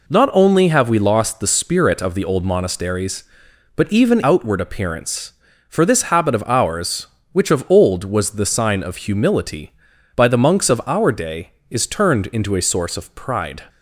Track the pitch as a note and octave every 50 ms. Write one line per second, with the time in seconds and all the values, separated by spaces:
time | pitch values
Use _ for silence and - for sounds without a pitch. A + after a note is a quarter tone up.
0 | _ _ C#3 G3 F#3 - - F#3+ F#3+ G3 G3 F#3 F#3 F3 D#3 D3 B2 A#2 A2+ G#2+
1 | G2+ G2+ G#2 A2 A2 - - _ G#2 - - - - - E3+ F3+ E3 G#2 E2+ -
2 | F#2 F#2 F2 G2+ F2+ E2 F#2+ F#2 F2 F#2+ F2+ F2+ F2+ F2 - - F2+ F2+ F2+ F#2
3 | F#2+ F#2+ - - - _ _ _ - - _ _ _ _ _ - D#3+ - G#3 A3+
4 | C4 A#3 A#3+ A3+ G3 C#3 F#3 F3 - A2 G2+ F2 F2+ - - - G2 F2 D#2+ -
5 | C#2+ - - - - - _ _ _ _ _ _ _ _ - - E3 F#3+ B3+ -
6 | - - F3 E3+ E3 D3+ B2 G#2 G#2 - B2 C3 A2 E2 E2 E2 E2+ - - -
7 | - _ _ _ _ _ _ F3+ G3+ - E3 B2+ - - F3+ G#3 F#3 A2 F#2 F2
8 | G2 F#2+ G2+ G#2+ G2 - - G#2 G2+ - - - A2+ A2 G2+ G2 - F2+ F#2 -
9 | - - G2+ G2+ A#2+ F#3+ G#3 A2+ F2+ - - D2+ D2 - _ _ _ _ _ _
10 | _ _ _ - A#2+ A#2+ B2 A#2+ B2 D3 F#3 G3 - - D3 A2+ - - D3+ G3+
11 | A3+ D#3+ A2 - E2 D#2+ D#2 E2 F2 _ _ _ _ _ - A#2 - - - -
12 | G#3 F#3 C#3 G#2+ F#2+ - - A2+ G2+ G2+ G2+ F#2 - - - F#2+ E2+ - - E2+
13 | - - _ - - - B2+ G#2 E2 D2 C2+ C2+ - - _ _